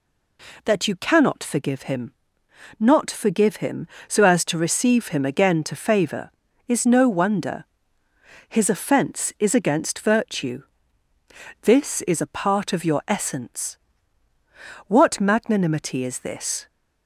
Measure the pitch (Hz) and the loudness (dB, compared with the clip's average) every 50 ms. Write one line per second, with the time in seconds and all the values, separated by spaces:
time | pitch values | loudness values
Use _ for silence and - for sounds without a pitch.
0 | _ _ _ _ _ _ _ _ - - - - _ - 214 185 - 202 190 - | _ _ _ _ _ _ _ _ -20 -20 -20 -10 _ -2 -2 0 0 -4 -4 -4
1 | - - 311 330 269 180 - _ - - - 147 - 147 135 131 - - 139 123 | -2 2 4 4 4 4 2 _ -10 -6 -6 -4 -4 -4 -6 -6 -6 -6 -6 -6
2 | 120 113 _ _ _ _ _ _ _ _ _ - - - - _ 214 233 302 185 | -6 -10 _ _ _ _ _ _ _ _ _ -20 -20 -20 -6 _ 4 4 4 4
3 | - - - - - 208 170 - 208 214 - - 156 - 127 131 156 _ - - | 2 -4 -12 -4 -2 -2 2 2 2 2 2 -2 -8 -6 -6 -8 -10 _ -16 -20
4 | - _ - - 208 185 175 170 - - - 160 170 160 - - - 247 247 240 | -12 _ 2 4 6 6 6 4 0 -2 -2 -2 -2 -2 -2 0 2 2 2 2
5 | - - - 143 135 139 143 - 196 190 170 160 151 - 151 - - - 220 202 | 0 -2 -2 -2 -2 0 2 2 2 4 2 0 -2 -4 -10 -6 -2 0 2 2
6 | 175 147 - 113 - - _ _ _ _ _ _ _ - 240 226 - 247 240 254 | 0 -2 -4 -10 -12 -14 _ _ _ _ _ _ _ -4 -2 0 2 4 4 4
7 | 262 254 202 170 175 208 214 180 - 131 - - - _ _ _ _ _ _ _ | 4 4 2 2 0 0 0 -2 -4 -6 -8 -10 -14 _ _ _ _ _ _ _
8 | _ _ _ _ _ _ - - _ _ - 226 202 - 196 - - - 277 269 | _ _ _ _ _ _ -20 -20 _ _ -2 0 0 0 -2 -4 0 2 2 2
9 | 165 - - - - - - _ 214 202 233 247 - 165 143 160 - - - - | 2 -2 -4 -8 -8 -8 -4 _ -2 2 2 2 2 0 -2 -2 -4 -6 -8 -4
10 | - 220 214 220 - _ - - - 127 120 135 - _ _ _ _ _ _ _ | 0 0 0 0 0 _ -10 -8 -8 -8 -8 -10 -14 _ _ _ _ _ _ _
11 | _ _ _ _ _ _ - - - - - _ - - 240 277 285 - - - | _ _ _ _ _ _ -20 -20 -20 -20 -20 _ 4 4 4 4 4 -2 -10 -6
12 | - - 175 - 151 - - - - 196 196 208 190 - - 170 - 160 151 139 | -4 -2 -2 -2 -4 -6 -8 -4 -2 0 0 0 -2 -4 -6 -4 -2 -2 -2 -2
13 | - - 208 - - - - 135 120 - _ - - - - _ _ _ _ _ | -2 -4 -4 -4 -4 -8 -8 -8 -10 -10 _ -10 -10 -10 -12 _ _ _ _ _
14 | _ _ _ _ _ _ _ _ _ _ _ - - - - - - _ 190 254 | _ _ _ _ _ _ _ _ _ _ _ -20 -20 -20 -20 -20 -6 _ 4 4
15 | 330 220 - - 202 196 208 233 _ - 214 202 180 160 156 151 - - - 131 | 4 4 4 0 2 2 2 0 _ 0 0 0 2 0 0 -2 -4 -6 -6 -6
16 | 127 127 123 - - - - - - - - - - _ _ _ _ _ _ _ | -6 -6 -8 -8 -10 -10 -10 -8 -8 -8 -8 -8 -12 _ _ _ _ _ _ _
17 | _ | _